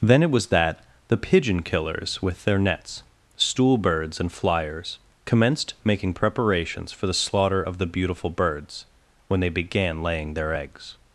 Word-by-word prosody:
Then 125 +8 +8
it 170 - +3
was 120 -3 +2
that 80 -2 +2 0.3
the - - +3
pigeon 110 - +3
killers, 80 +2 -3
with 95 0 -3
their 105 -2 +2
nets, 95 -4 -1 0.3
stool 130 0 +4
birds 80 -6 -1
and 85 -1 -3
flyers 80 -1 -2 0.3
commenced 120 +6 +2
making 100 -4 0
preparations 105 -3 -1
for - - -5
the - - -2
slaughter 95 -1 +2
of 95 0 -5
the 95 - -1
beautiful 90 -1 -3
birds 75 0 -3 0.4
when 95 -1 0
they 90 -1 +1
began 85 -1 -1
laying 80 -2 -3
their 80 0 -2
eggs. 70 -4 -8
90 Hz, 160 wpm, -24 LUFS, 80-105 Hz, 0.4 s, Then